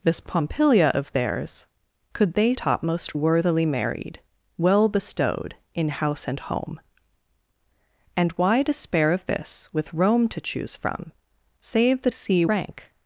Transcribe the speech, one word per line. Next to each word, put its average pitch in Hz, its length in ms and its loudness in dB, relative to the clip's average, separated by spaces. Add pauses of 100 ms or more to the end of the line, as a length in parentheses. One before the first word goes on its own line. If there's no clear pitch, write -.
this 165 160 2
Pompilia 180 720 2
of 139 180 -4
theirs, 123 560 -4 (460)
Could 196 200 0
they 226 200 2
topmost 165 640 -2
worthily 165 540 2
married, 123 540 -4 (380)
well 202 320 4
bestowed - 680 -2 (180)
In 160 160 -2
house 147 380 -4
and 139 120 -6
home! - 400 -8 (1400)
And 175 180 2
why 214 300 2
despair 160 480 0
of 185 140 -2
this - 480 -4
With 156 200 -4
Rome 220 360 2
to - 120 -6
choose - 340 -6
from, - 360 -6 (480)
save 247 420 0
the 247 100 2
see 180 380 2
rank? - 440 -4 (140)